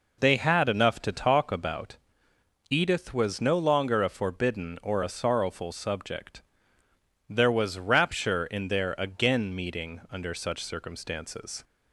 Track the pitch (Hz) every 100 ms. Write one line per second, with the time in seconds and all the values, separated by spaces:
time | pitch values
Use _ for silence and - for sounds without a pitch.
0 | _ _ 135 135 151 170 135 104 117 -
1 | - - 127 139 - 92 82 78 - -
2 | _ _ _ _ _ _ _ 147 175 175
3 | - 123 107 98 120 175 160 147 135 113
4 | 95 - 98 87 123 113 85 85 101 104
5 | 90 - 120 120 95 - 87 - - 98
6 | - - - - _ _ _ _ _ _
7 | _ _ _ 107 123 113 104 92 90 135
8 | 170 - - 90 85 101 95 98 92 -
9 | 98 95 120 127 101 92 90 85 82 85
10 | - 95 87 85 90 82 - 85 90 85
11 | - 82 80 - - - - _ _